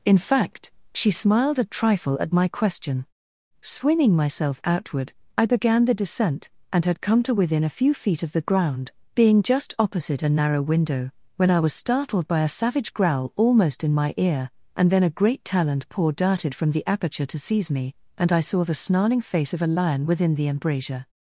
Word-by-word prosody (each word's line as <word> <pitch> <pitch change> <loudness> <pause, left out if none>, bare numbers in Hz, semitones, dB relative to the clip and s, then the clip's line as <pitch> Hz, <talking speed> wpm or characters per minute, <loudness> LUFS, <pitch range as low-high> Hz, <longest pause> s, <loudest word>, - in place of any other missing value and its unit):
In 200 -1 +6
fact, 265 +9 -2 0.2
she 215 - +3
smiled 230 - +3
a 245 - +1
trifle 195 -10 -1
at 165 - -4
my 180 +1 +3
question. 155 -10 -2 0.6
Swinging 280 - +2
myself 145 -2 0
outward, 155 -6 -3 0.2
I 225 - +4
began 235 0 +2
the 245 - +3
descent, 195 - -1 0.2
and 175 -2 +2
had 175 -1 -1
come 225 +3 +3
to 250 0 -1
within 160 -6 +1
a 155 - -3
few 275 +3 +2
feet 180 - -2
of 155 - -6
the 165 - -1
ground, 150 -8 -1 0.2
being 215 -3 +6
just 260 +6 +1
opposite 180 -10 -1
a 150 - 0
narrow 150 -1 +1
window, 150 -4 -1 0.3
when 185 -1 +3
I 175 -2 +4
was 160 -2 +2
startled 240 - -1
by 165 -2 0
a 155 -1 +2
savage 245 +2 -1
growl 140 - -1
almost 215 - +3
in 150 -1 +1
my 150 -1 -1
ear, 140 -8 -1 0.2
and 180 -1 +3
then 190 0 +3
a 175 - +2
great 210 - 0
taloned 150 -7 -1
paw 165 -6 -1
darted 180 -3 -1
from 150 +2 -1
the 155 0 -3
aperture 170 -7 -2
to 155 - -5
seize 200 +3 -1
me, 135 -1 -4 0.2
and 175 0 +1
I 170 - +4
saw 175 +3 +1
the 165 -1 -3
snarling 205 - +2
face 160 -10 -2
of 175 -1 -5
a 165 - 0
lion 160 -4 0
within 170 -2 +1
the 145 0 -2
embrasure. 140 -3 -4
175 Hz, 195 wpm, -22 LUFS, 150-210 Hz, 0.6 s, In